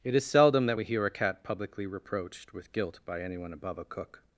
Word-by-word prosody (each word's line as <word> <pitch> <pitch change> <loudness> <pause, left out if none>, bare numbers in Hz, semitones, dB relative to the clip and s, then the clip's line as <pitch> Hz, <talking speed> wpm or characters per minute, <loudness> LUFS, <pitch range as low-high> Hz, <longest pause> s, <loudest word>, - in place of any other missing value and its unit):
It 125 +1 -1
is 140 -1 +4
seldom 140 -1 +8
that 115 -2 +1
we 110 - -3
hear 115 -3 0
a 100 - +1
cat 95 0 -2
publicly 100 0 -6
reproached 95 0 -8
with - - -14
guilt - - -4
by 85 0 -6
anyone 90 -1 -8
above 75 -3 -9
a - - -9
cook. - - -12
100 Hz, 235 wpm, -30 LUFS, 90-125 Hz, -, seldom